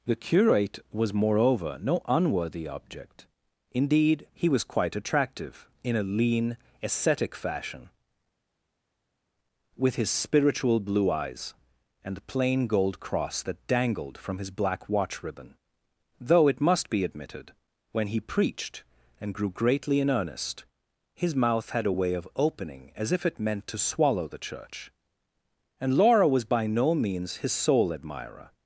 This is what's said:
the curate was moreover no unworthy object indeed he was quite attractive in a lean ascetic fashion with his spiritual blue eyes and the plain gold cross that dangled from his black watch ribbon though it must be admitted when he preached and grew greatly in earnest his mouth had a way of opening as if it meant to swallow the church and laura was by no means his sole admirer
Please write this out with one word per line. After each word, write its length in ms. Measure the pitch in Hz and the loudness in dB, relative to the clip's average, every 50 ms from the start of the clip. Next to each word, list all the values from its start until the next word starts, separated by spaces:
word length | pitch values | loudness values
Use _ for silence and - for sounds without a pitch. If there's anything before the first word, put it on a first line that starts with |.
| _ | _
the 100 | - 113 | -2 -4
curate 640 | - - - 160 180 226 220 135 104 104 101 - - _ _ | -4 -2 0 2 4 4 4 4 2 2 -2 -6 -14 _ _
was 220 | - 107 113 107 104 | -2 -2 -2 0 2
moreover 640 | 104 107 107 107 107 117 131 131 101 85 76 69 67 | 0 2 4 4 4 4 4 2 2 -2 -6 -6 -4
no 220 | 90 123 165 - _ | -2 -2 -2 -2 _
unworthy 600 | - 127 156 180 165 104 90 85 82 - 85 80 | 0 0 2 2 2 2 0 -2 -2 -6 -8 -8
object 600 | 76 69 71 _ - - - - _ _ - - _ _ _ _ _ _ _ _ _ | -8 -10 -10 _ -12 -14 -14 -14 _ _ -20 -20 _ _ _ _ _ _ _ _ _
indeed 540 | - 123 139 139 151 156 151 151 156 147 - _ _ | -2 -2 2 4 4 4 6 4 2 0 -2 _ _
he 160 | - - 170 | 0 2 2
was 140 | 143 117 - | 2 2 0
quite 320 | - - 110 92 87 - | 0 0 0 0 0 -2
attractive 760 | 104 - - - 143 135 - _ - 82 67 - - - _ _ _ - | -4 -4 0 0 0 0 0 _ -10 -10 -10 -10 -16 -20 _ _ _ -4
in 120 | 127 117 | -2 0
a 60 | 110 | 0
lean 560 | 101 95 101 107 120 120 117 117 117 117 117 - _ _ _ _ | 0 0 0 2 2 2 2 2 0 -2 -4 -8 _ _ _ _
ascetic 540 | - 104 - - - 160 147 - 120 - - | -6 -4 -4 0 2 2 2 2 0 -4 -4
fashion 560 | - - 90 78 71 - - - 67 62 - _ _ _ _ _ _ _ _ _ _ _ _ _ _ _ _ _ _ _ _ _ _ _ _ _ _ _ _ _ _ _ _ _ _ _ _ _ | -6 -6 -4 -4 -4 -8 -10 -12 -12 -16 -20 _ _ _ _ _ _ _ _ _ _ _ _ _ _ _ _ _ _ _ _ _ _ _ _ _ _ _ _ _ _ _ _ _ _ _ _ _
with 220 | - 131 131 - | 0 0 0 2
his 120 | - 110 - | 2 -2 -2
spiritual 680 | - - - - - 151 143 143 131 - - 123 117 113 | -2 -4 -2 2 4 4 4 4 0 0 0 2 2 2
blue 320 | 98 101 101 104 101 92 | 0 0 0 2 2 2
eyes 440 | 80 76 73 67 64 - - - - _ _ _ _ _ _ _ _ _ _ | 0 0 -4 -6 -8 -12 -14 -16 -16 _ _ _ _ _ _ _ _ _ _
and 100 | 98 98 | -8 -8
the 140 | 87 _ - | -8 _ -6
plain 380 | - 131 127 127 131 131 127 | -2 0 0 2 2 2 2
gold 340 | 107 107 98 95 98 95 - | 2 2 2 2 2 0 -4
cross 420 | - - - 82 76 76 - - - | -8 -4 -2 -2 -2 -2 -6 -6 -6
that 240 | - 87 _ _ | -6 -8 _ _
dangled 500 | - 123 123 127 120 107 87 73 67 - | -2 0 0 2 0 -2 -4 -6 -10 -12
from 200 | - - - 95 | -12 -8 -8 -6
his 120 | 95 101 95 | -6 -8 -10
black 380 | 95 104 101 95 92 - - | -4 -2 -2 -2 -2 -4 -4
watch 360 | - 104 104 95 - - - - | -2 0 0 0 -2 -6 -10 -10
ribbon 340 | 80 73 73 65 62 - _ _ _ _ _ _ _ _ _ _ _ _ _ | -10 -10 -10 -18 -20 -20 _ _ _ _ _ _ _ _ _ _ _ _ _
though 260 | 123 123 165 175 156 | 0 2 4 6 6
it 140 | 143 135 135 | 4 4 2
must 280 | 143 165 180 175 - - | 2 2 2 2 0 -2
be 140 | 117 101 92 | -2 -2 -2
admitted 480 | 82 - 76 73 - - 73 67 - - _ _ _ _ _ _ _ | -2 -4 -10 -12 -12 -12 -14 -16 -16 -20 _ _ _ _ _ _ _
when 160 | - 113 107 | -4 -2 -2
he 140 | 104 107 113 | 0 -2 -4
preached 640 | - - - 202 208 - - - - - - - - _ _ _ _ _ _ _ | -4 -2 0 0 0 0 -2 -6 -12 -12 -12 -16 -20 _ _ _ _ _ _ _
and 140 | 107 104 92 | -8 -8 -4
grew 160 | - 104 101 | -4 -4 -4
greatly 500 | 90 - 113 120 135 139 - 147 139 143 | -2 0 2 2 2 0 0 0 0 2
in 100 | 139 139 | 2 2
earnest 540 | 135 110 90 80 64 - - - - - - _ _ _ _ _ _ _ _ _ _ | 0 0 0 -2 -6 -10 -10 -10 -10 -14 -16 _ _ _ _ _ _ _ _ _ _
his 220 | - 180 175 147 | -4 -4 -2 0
mouth 360 | 135 123 117 117 113 - - | 2 2 2 2 0 -2 -4
had 140 | - 120 107 | -6 -2 0
a 60 | 101 | 0
way 240 | 92 92 92 90 90 | 0 0 0 0 -2
of 140 | 87 87 92 _ | -4 -6 -8 _
opening 560 | - 143 160 - - 98 78 67 67 65 69 _ | -2 -2 -2 -2 -4 -10 -10 -10 -14 -18 -18 _
as 160 | - 110 113 | -8 -4 -2
if 140 | 175 180 - | -2 -2 -2
it 140 | 170 - - | -4 -4 -2
meant 260 | 107 107 107 101 - | -2 -2 -2 -4 -6
to 120 | - - | -8 -6
swallow 500 | 104 - - - - 156 143 117 92 82 | -4 -4 -4 0 2 2 2 2 0 -2
the 160 | 76 - 73 - | -6 -8 -12 -12
church 480 | - - - - - - - - - _ _ _ _ _ _ _ _ _ _ _ _ _ _ _ _ _ _ | -12 -12 -12 -12 -14 -16 -18 -18 -18 _ _ _ _ _ _ _ _ _ _ _ _ _ _ _ _ _ _
and 160 | 131 131 131 | -2 2 4
laura 320 | 151 202 233 240 214 190 | 6 6 6 6 6 6
was 180 | 151 131 131 110 | 4 4 2 2
by 220 | - 127 117 110 | 2 0 2 2
no 260 | 110 107 117 127 151 170 | 2 2 2 2 2 2
means 440 | 160 117 101 92 90 90 90 - | 2 0 0 -2 -4 -4 -6 -8
his 140 | - - 131 | -6 -4 -4
sole 400 | - - - - 139 123 104 87 | -4 0 2 4 6 6 4 2
admirer 600 | 80 71 71 76 73 67 58 58 50 - - - _ _ _ | 0 -6 -8 -10 -10 -8 -10 -12 -14 -16 -20 -20 _ _ _